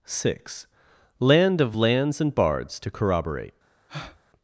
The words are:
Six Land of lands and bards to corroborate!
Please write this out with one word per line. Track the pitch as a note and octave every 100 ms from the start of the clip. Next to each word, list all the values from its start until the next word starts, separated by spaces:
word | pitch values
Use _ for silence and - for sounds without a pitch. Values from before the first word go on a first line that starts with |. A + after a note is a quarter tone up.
Six | - - A#2 - - - - _ _ _ _ _
Land | B2+ D#3 F#3+ F3+
of | B2+ A2
lands | A2+ B2 C#3+ C#3+
and | D3+
bards | B2 E2+ C#2 B1+ -
to | -
corroborate! | - G2+ F2 D#2+ C#2 G#1+ _ _ _ _ D3+ - _ _ _